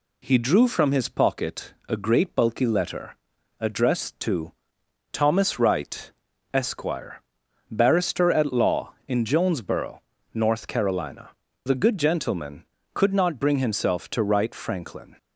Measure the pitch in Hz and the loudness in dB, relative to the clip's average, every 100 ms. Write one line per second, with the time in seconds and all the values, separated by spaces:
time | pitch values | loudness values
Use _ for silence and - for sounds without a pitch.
0 | _ _ - 127 120 185 247 - 143 139 | _ _ 0 2 4 4 4 2 2 0
1 | - - 113 - 82 - - _ - 110 | -2 2 0 2 -6 -6 -18 _ -6 -4
2 | 101 123 - - 117 - 123 104 87 82 | 2 2 2 0 0 0 0 0 -2 -8
3 | - - _ _ _ _ 110 104 120 170 | -12 -18 _ _ _ _ -4 2 0 0
4 | - _ - 90 78 _ _ _ _ _ | -6 _ -2 -2 -4 _ _ _ _ _
5 | _ - 147 180 190 - 113 85 - - | _ 0 2 2 -2 2 2 2 -4 -12
6 | - _ _ _ _ 135 131 - 90 65 | -16 _ _ _ _ -4 -4 -8 -6 -6
7 | - - _ _ _ _ _ 110 120 170 | -8 -18 _ _ _ _ _ 2 4 4
8 | - - 175 147 147 127 101 78 - _ | 0 0 2 2 0 2 2 0 -4 _
9 | - 123 110 151 185 147 98 87 57 55 | -4 -2 2 2 2 -2 -2 -2 -2 -10
10 | _ _ _ 113 110 110 - 123 101 92 | _ _ _ 0 0 0 -2 -2 0 -2
11 | 73 - - _ _ _ 131 135 190 202 | -4 -10 -20 _ _ _ -2 2 2 2
12 | 147 170 - 92 73 73 _ _ _ - | 0 0 -2 -4 -6 -12 _ _ _ -2
13 | 202 196 180 139 143 143 127 104 104 90 | 0 2 0 0 0 2 0 0 -2 -2
14 | - - 101 104 110 - - 95 85 76 | -4 -4 0 0 0 -6 -6 -6 -8 -14
15 | 57 - _ | -16 -20 _